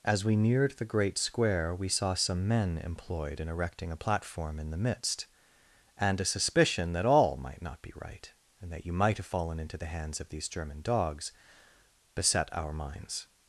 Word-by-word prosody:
As 105 -1 +2
we 110 -1 +4
neared 130 +6 +4
the 120 - -4
great 105 -4 +1
square 90 -8 +1
we 95 +1 -5
saw 95 0 +2
some 90 +1 +1
men 105 -8 +1
employed 85 -2 -7
in 80 - -5
erecting 85 0 -5
a 80 - -7
platform 85 -5 -3
in 75 0 -8
the 80 - -7
midst, 120 +2 -1 0.7
and 95 -1 +1
a - - -3
suspicion 100 - +4
that 85 - -1
all - - +7
might 65 0 -12
not - - -11
be - - -15
right, - - -14 0.3
and 90 -2 -12
that 80 +2 -11
you 85 - -6
might 100 +3 +3
have 95 - -9
fallen 80 -3 -4
into 80 0 -8
the 80 -1 -9
hands 75 -2 -6
of - - -13
these 75 0 -5
German 75 -4 -9
dogs, 90 -8 -1 0.8
beset - - +4
our 75 -3 -4
minds. 75 -2 -7
90 Hz, 190 wpm, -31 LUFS, 80-105 Hz, 0.8 s, all